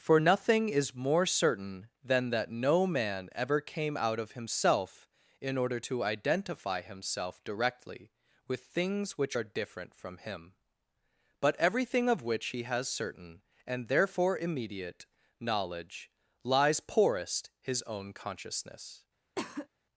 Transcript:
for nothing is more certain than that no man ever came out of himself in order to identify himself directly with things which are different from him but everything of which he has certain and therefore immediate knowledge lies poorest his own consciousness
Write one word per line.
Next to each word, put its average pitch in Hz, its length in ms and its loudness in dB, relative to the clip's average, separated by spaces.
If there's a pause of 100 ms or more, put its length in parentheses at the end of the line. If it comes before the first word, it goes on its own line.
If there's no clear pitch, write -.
for 160 180 8
nothing 208 520 6
is 139 260 0
more 147 320 2
certain 98 640 0 (160)
than 127 260 2
that 110 220 -2
no 147 340 2
man 104 460 -2
ever 135 280 0
came 151 360 -6
out 110 240 0
of 107 100 -8
himself 117 800 0 (320)
in 135 160 -4
order 123 240 0
to 120 260 -2
identify 110 760 -2
himself 95 640 -8
directly 110 640 -4 (360)
with 127 140 -4
things 190 560 -4
which 139 220 -2
are 117 80 0
different 104 500 -6
from 92 240 -12
him 87 380 -12 (840)
but 147 160 4
everything 240 520 2
of 196 140 2
which 113 240 -2
he 123 160 -4
has 127 260 -2
certain 87 540 -8 (240)
and 127 200 -6
therefore 180 480 2
immediate 107 720 -6 (340)
knowledge 92 720 -4 (320)
lies 139 380 4
poorest 117 720 0 (100)
his 127 220 -4
own 101 320 -8
consciousness - 920 -12 (920)